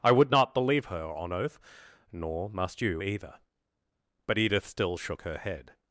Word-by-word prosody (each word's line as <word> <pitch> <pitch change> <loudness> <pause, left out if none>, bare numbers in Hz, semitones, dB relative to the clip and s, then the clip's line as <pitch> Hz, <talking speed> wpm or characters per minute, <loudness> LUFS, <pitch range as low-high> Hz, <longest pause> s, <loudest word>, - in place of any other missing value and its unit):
I 120 - +9
would 135 +2 +7
not 135 -3 +6
believe 135 +1 +3
her 85 -3 -6
on 85 +2 -7
oath 90 - -3 0.5
nor 85 +3 -5
must 90 0 -4
you, 95 -9 -1
either." 100 +1 -5 0.9
But - - +1
Edith 105 -2 +3
still 90 - -2
shook - - -7
her - - -6
head. - - -9
100 Hz, 175 wpm, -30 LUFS, 85-125 Hz, 0.9 s, I